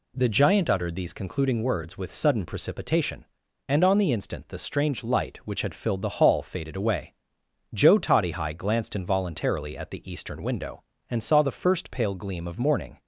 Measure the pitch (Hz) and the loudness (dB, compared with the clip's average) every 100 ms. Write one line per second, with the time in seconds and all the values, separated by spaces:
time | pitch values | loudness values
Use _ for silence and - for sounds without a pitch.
0 | _ 127 123 101 143 208 156 95 87 85 | _ -2 0 4 4 4 2 0 0 -2
1 | 87 - 95 - 135 117 120 92 80 - | -6 -4 -4 0 0 0 0 -2 -4 -6
2 | 92 - 151 123 87 90 - - - 165 | -4 2 2 2 -2 -4 -4 -4 0 0
3 | 147 62 - _ _ _ - 147 185 202 | 0 -8 -16 _ _ _ 0 4 4 4
4 | 190 110 - 78 - 90 - 143 147 131 | 4 0 -2 -8 -8 -8 -4 0 0 -2
5 | 117 117 78 - - 101 101 - 113 95 | 0 0 -2 -8 -8 -4 -4 -2 -2 0
6 | 101 - 151 80 - 90 76 85 107 85 | -2 4 4 4 -2 -8 -6 -2 0 -2
7 | - _ _ _ _ _ _ 98 147 208 | -4 _ _ _ _ _ _ 4 6 6
8 | - 127 90 85 78 78 98 113 107 101 | 4 2 2 -4 -6 -4 -2 0 -2 -6
9 | 92 95 92 78 135 85 73 69 85 92 | 0 0 0 -2 -2 -2 -4 -8 -8 -8
10 | 92 87 - 76 101 110 69 - _ _ | -8 -8 -8 -6 -4 -4 -6 -10 _ _
11 | _ 120 - 151 143 - 180 185 - - | _ -2 4 4 4 0 0 0 -2 -2
12 | 107 95 98 87 85 90 139 123 64 - | -2 -2 -4 -4 -6 -2 0 0 -4 -14